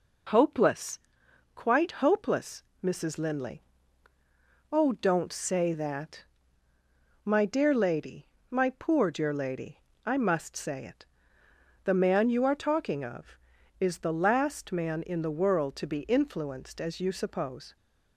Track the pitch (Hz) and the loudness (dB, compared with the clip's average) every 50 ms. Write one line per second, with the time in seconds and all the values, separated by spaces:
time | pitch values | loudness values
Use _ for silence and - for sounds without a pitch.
0 | _ _ _ _ _ - - 220 294 311 _ - 208 151 - - - - - _ | _ _ _ _ _ 4 6 6 6 6 _ 4 4 4 4 0 -10 -14 -14 _
1 | _ _ _ _ _ _ _ _ _ _ _ - - 226 233 285 339 - - - | _ _ _ _ _ _ _ _ _ _ _ -4 0 2 4 4 2 0 -2 2
2 | 262 294 392 415 - 262 180 127 - - - - _ _ _ _ - 185 180 - | 4 4 4 4 2 -2 -2 -2 -2 -10 -18 -18 _ _ _ _ -4 -4 -4 -2
3 | - 160 151 - 156 160 151 143 127 117 - 151 _ _ _ _ _ _ _ _ | -4 -6 -4 -4 -4 -4 -4 -4 -6 -8 -10 -14 _ _ _ _ _ _ _ _
4 | _ _ _ _ _ _ _ _ _ _ _ _ _ _ 294 311 311 277 214 - | _ _ _ _ _ _ _ _ _ _ _ _ _ _ 2 2 2 2 2 2
5 | - 196 180 180 160 - - - - - 185 180 175 170 165 151 156 147 139 139 | 2 2 2 2 0 -2 -8 -8 -4 -2 0 0 2 0 0 -2 -4 -4 -4 -6
6 | 156 - - - - _ _ _ _ _ _ _ _ _ _ _ _ _ _ _ | -8 -10 -16 -20 -20 _ _ _ _ _ _ _ _ _ _ _ _ _ _ _
7 | _ _ _ _ _ 208 214 214 214 202 - 269 285 302 285 240 208 180 165 151 | _ _ _ _ _ 0 2 2 2 2 2 2 4 4 4 4 2 2 2 0
8 | 151 139 - - - _ _ _ _ _ 247 254 262 262 - _ - - 320 302 | -2 -6 -16 -16 -20 _ _ _ _ _ -2 0 0 0 -2 _ 0 2 4 4
9 | 220 175 139 - 156 151 147 143 139 131 131 - - - 147 _ _ _ _ _ | 4 2 0 0 -2 0 0 -2 -2 -4 -4 -6 -8 -12 -14 _ _ _ _ _
10 | _ 214 254 277 240 190 170 156 - - - - - 160 143 135 131 92 - _ | _ -2 -2 0 2 2 0 0 -2 -10 -14 -10 -8 -8 -8 -8 -10 -14 -18 _
11 | - _ _ _ _ _ _ _ _ _ _ _ _ _ _ _ _ 196 185 185 | -20 _ _ _ _ _ _ _ _ _ _ _ _ _ _ _ _ 0 2 4
12 | 185 185 185 202 220 247 233 240 254 262 285 277 - 294 302 320 311 - 156 143 | 4 4 4 4 4 2 2 2 2 2 0 0 -2 -2 -2 -2 -2 -4 -6 -6
13 | 139 120 127 - - - - _ _ _ _ _ - _ _ - 190 185 170 - | -6 -8 -10 -12 -16 -18 -20 _ _ _ _ _ -20 _ _ -2 -2 -2 -2 -2
14 | - 165 160 165 175 202 233 262 277 294 - - - - 190 175 165 165 160 160 | -4 -4 -2 2 2 4 4 4 2 -2 -4 -8 -10 -6 -4 -4 -2 -2 -4 -4
15 | - - 180 170 160 160 151 151 185 202 190 165 143 139 - - - 143 156 147 | -4 -4 -4 -4 -2 -4 -2 0 2 2 2 2 0 -2 -4 -8 -6 -4 -4 -6
16 | - - 233 269 294 - - 165 151 143 131 131 135 - - - 160 165 165 - | -2 2 2 2 2 0 -2 -6 -6 -6 -8 -10 -14 -14 -10 -6 -6 -6 -4 -2
17 | 180 185 180 - 220 190 - - 156 131 127 131 - - - _ _ _ _ _ | -4 -4 -2 -4 -6 -6 -4 -4 -4 -4 -6 -12 -16 -20 -20 _ _ _ _ _
18 | _ _ _ | _ _ _